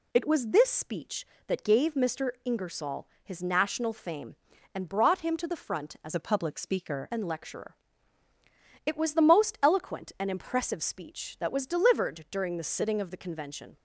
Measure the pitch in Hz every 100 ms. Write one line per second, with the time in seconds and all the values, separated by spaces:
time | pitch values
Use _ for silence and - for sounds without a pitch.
0 | _ - - 302 226 359 523 - - 196
1 | - - - _ - 170 - 220 311 285
2 | 254 - 262 - - 233 180 - 147 139
3 | - _ - - 180 180 196 - 233 214
4 | - 151 123 - _ - _ 196 180 196
5 | 247 370 330 330 311 320 - 170 147 -
6 | 160 165 - 208 160 - - 185 - 139
7 | - 233 185 160 - - - _ _ _
8 | _ _ _ _ _ _ _ - - 311
9 | 320 320 311 359 440 - 285 370 - 151
10 | - - 196 190 - 254 - 175 - -
11 | 160 - - - 170 269 262 339 415 285
12 | 170 165 - 196 185 175 160 - 214 214
13 | 185 180 185 160 143 - 104 -